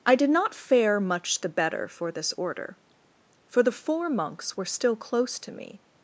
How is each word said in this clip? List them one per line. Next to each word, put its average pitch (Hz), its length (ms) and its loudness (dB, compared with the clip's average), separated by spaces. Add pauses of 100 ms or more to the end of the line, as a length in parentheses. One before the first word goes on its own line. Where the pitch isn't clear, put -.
I 254 100 8
did 277 160 4
not 349 240 2
fare 214 440 4
much 180 420 -2
the 185 80 -4
better 160 380 -2
for 170 240 -6
this 156 220 -6
order, - 460 -6 (680)
for - 160 4
the 240 100 4
four 330 380 -2
monks 165 480 -4
were 185 100 -4
still 233 300 0
close 240 440 -2
to - 120 -16
me. - 300 -16 (220)